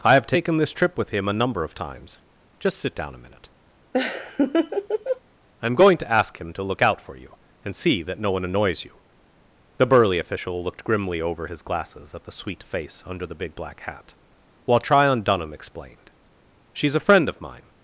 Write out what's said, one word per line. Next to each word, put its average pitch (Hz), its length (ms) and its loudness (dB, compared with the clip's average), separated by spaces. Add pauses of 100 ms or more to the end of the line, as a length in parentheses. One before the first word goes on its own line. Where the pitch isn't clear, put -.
"I 123 120 8
have 135 120 2
taken 170 300 0
this 156 160 0
trip - 240 0
with 110 140 -4
him 101 160 -2
a 101 60 0
number 107 300 0
of 78 100 -8
times. 67 480 -12 (380)
Just - 180 -4
sit - 180 -6
down 71 200 -10
a 62 80 -20
minute. - 260 -20 (2000)
I 117 60 -4
am 120 80 0
going 180 240 8
to - 120 -8
ask 110 280 2
him 85 140 -10
to 98 100 -6
look 98 180 -4
out 110 200 2
for - 160 -16
you 64 200 -20 (260)
and 101 120 -8
see 113 280 0
that 90 160 -6
no 104 120 -2
one 92 140 -2
annoys 92 400 -2
you." - 160 -20 (760)
The 127 100 4
burly 110 320 6
official 90 440 -6
looked - 220 -8
grimly 98 360 -2
over 82 260 -4
his 80 160 -12
glasses 78 520 -8
at 85 80 -14
the - 80 -16
sweet - 320 -8
face - 420 -8
under 90 220 -8
the 82 80 -12
big 80 200 -8
black 78 260 -12
hat, - 340 -14 (500)
while 120 140 4
Tryon 139 440 4
Dunham 87 300 0
explained, - 580 -16 (600)
"She's 143 220 -2
a 151 100 0
friend 185 220 6
of - 140 -6
mine. 82 220 -16 (200)